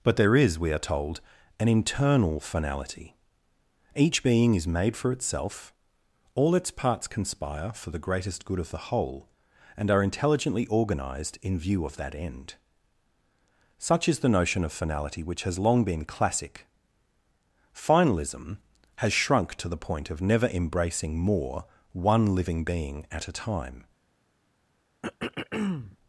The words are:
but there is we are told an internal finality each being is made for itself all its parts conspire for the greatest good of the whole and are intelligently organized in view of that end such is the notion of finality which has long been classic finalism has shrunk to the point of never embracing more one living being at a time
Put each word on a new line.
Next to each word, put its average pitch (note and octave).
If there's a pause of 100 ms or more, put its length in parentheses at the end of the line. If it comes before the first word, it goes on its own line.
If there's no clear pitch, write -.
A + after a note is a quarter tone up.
but A2+
there A2
is G#2+
we E2
are D2+
told D2 (380)
an A2
internal A2+
finality C#2 (800)
each D3
being A#2+
is D#2+
made E2+
for B2+
itself - (600)
all D#3
its D#3+
parts -
conspire D#2+
for -
the D#2+
greatest F#2
good F#2
of E2
the -
whole C#2 (480)
and G#2
are G2
intelligently B2
organized D#2
in F#2
view F2
of C#2
that C#2
end D2 (1200)
such -
is D3+
the B2
notion F2+
of D#2
finality D2+
which E2+
has F2+
long A2+
been E2
classic - (1040)
finalism G2 (400)
has G#2+
shrunk A2
to -
the E2+
point D#2
of D#2+
never A2
embracing E2+
more E2 (300)
one G#2
living F2
being D#2
at D#2
a D#2+
time D2+ (2250)